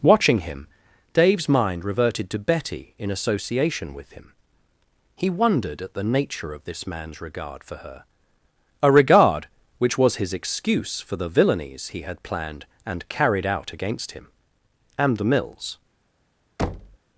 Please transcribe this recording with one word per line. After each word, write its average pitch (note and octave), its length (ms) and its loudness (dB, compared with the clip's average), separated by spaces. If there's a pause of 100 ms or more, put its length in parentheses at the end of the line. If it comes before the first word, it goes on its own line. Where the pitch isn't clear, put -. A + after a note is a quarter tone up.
Watching D3+ 360 6
him, D2+ 260 -8 (480)
Dave's F3+ 340 4
mind G2+ 360 2
reverted G#2 480 0
to G#2+ 80 -4
Betty G#2 580 -4
in G#2 120 -4
association G#2+ 800 -4
with C#2 200 -14
him. - 180 -20 (880)
He F#3+ 140 0
wondered E3+ 520 0
at F#2 120 -10
the G2 100 -4
nature A#2+ 500 -2
of D2 100 -14
this - 240 -10
man's D#2+ 320 -8
regard D2 440 -10
for - 120 -12
her, C#2 280 -16 (760)
a C#3+ 100 6
regard C#3 560 8 (300)
which B2 200 0
was C3 180 4
his F#2 160 -4
excuse - 760 -4
for F#2+ 120 -6
the E2+ 120 -4
villainies F2 600 0
he E2+ 120 -8
had E2+ 220 -10
planned D#2 400 -6 (220)
and A2 240 -8
carried G2+ 360 0
out F#2+ 280 -4
against A#2 380 -8
him, - 160 -16 (720)
and C#3 200 2
the G#2 80 -4
mills. G#2+ 540 -2 (1400)